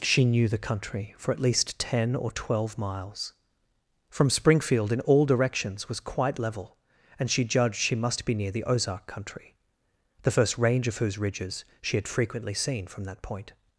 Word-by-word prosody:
She 135 - +6
knew 120 -1 +4
the 110 - -1
country 105 -1 -6
for - - -2
at - - -3
least 125 -4 +2
ten 120 0 0
or 120 -4 -3
twelve 110 -3 -3
miles 100 -1 -6 0.8
from 150 -3 +3
Springfield 130 -7 +4
in 115 - +1
all 145 +1 +6
directions 125 -7 0
was - - -6
quite - - -2
level, 110 -5 -6 0.4
and 130 -4 -2
she 130 - +3
judged 120 -2 +2
she 130 - +2
must 120 +1 -2
be 120 - 0
near 100 -2 -3
the 110 +2 -5
Ozark 110 -7 -1
country, - - -13 0.7
the - - +3
first - - +3
range 120 +1 +3
of 115 - -3
whose 105 -3 -2
ridges 100 -2 -5 0.2
she - - -1
had - - -2
frequently 115 -3 -3
seen 110 -4 -2
from 100 +1 -11
that 95 -1 -11
point. 100 +1 -11
115 Hz, 185 wpm, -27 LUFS, 100-125 Hz, 0.8 s, She